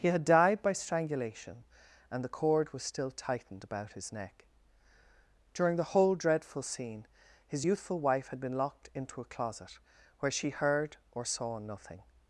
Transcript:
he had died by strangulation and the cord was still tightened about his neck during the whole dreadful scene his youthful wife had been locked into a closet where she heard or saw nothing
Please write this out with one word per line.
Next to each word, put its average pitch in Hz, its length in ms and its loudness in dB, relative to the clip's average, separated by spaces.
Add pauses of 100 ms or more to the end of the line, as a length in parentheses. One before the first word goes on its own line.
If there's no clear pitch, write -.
he 180 60 2
had 170 180 2
died 170 380 8
by 196 100 2
strangulation 135 880 -4 (460)
and 127 160 -4
the 127 100 -8
cord 156 380 2
was 131 100 -8
still 135 280 -4
tightened 113 540 -6
about 104 280 -8
his - 220 -12
neck 98 340 -12 (1040)
during 170 240 2
the 175 160 -2
whole 190 240 6
dreadful 160 460 0
scene 110 440 -10 (400)
his 143 200 -4
youthful 185 340 0
wife 135 320 2
had 131 120 -8
been 131 180 -4
locked 139 360 -4
into 131 280 -8
a - 80 -14
closet 110 480 -8 (400)
where 139 120 0
she 143 200 -2
heard 147 480 0 (140)
or 120 120 -6
saw 117 340 -4
nothing 104 440 -10 (280)